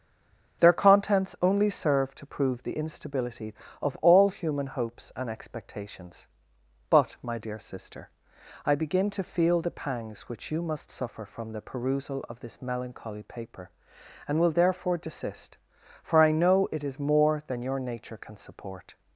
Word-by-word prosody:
Their 170 +1 +9
contents 195 0 +5
only 200 +3 +4
serve 140 -7 +3
to 145 - -10
prove 130 -4 -2
the - - -4
instability 130 -8 -3 0.3
of 145 - -2
all 190 +3 +8
human 150 -7 -3
hopes 120 -3 -5
and 130 -1 -5
expectations; 100 -5 -9 0.6
but, - - +5
my 120 -1 -4
dear 110 -1 -8
sister, 95 -2 -8 0.6
I 145 - +4
begin 175 +7 0
to 195 -1 0
feel 170 0 +1
the 175 - -2
pangs 115 -9 -7
which 120 +2 -7
you 160 +2 -1
must 155 -3 -4
suffer 115 -4 -5
from 110 +2 -9
the 110 - -6
perusal 135 +3 -3
of 115 0 -12
this 120 - -8
melancholy 125 -4 -6
paper, 110 -5 -12 0.6
and 150 +2 0
will 170 0 +4
therefore 180 +2 +2
desist, 160 -2 -3 0.4
for 160 -1 +5
I 155 - +6
know 180 +5 +4
it 155 -2 -4
is 140 -1 -5
more 150 +1 +3
than 125 -4 -5
your 135 +2 -3
nature 120 -3 -7
can 105 - -14
support. 95 -2 -11
140 Hz, 155 wpm, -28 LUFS, 115-165 Hz, 0.6 s, Their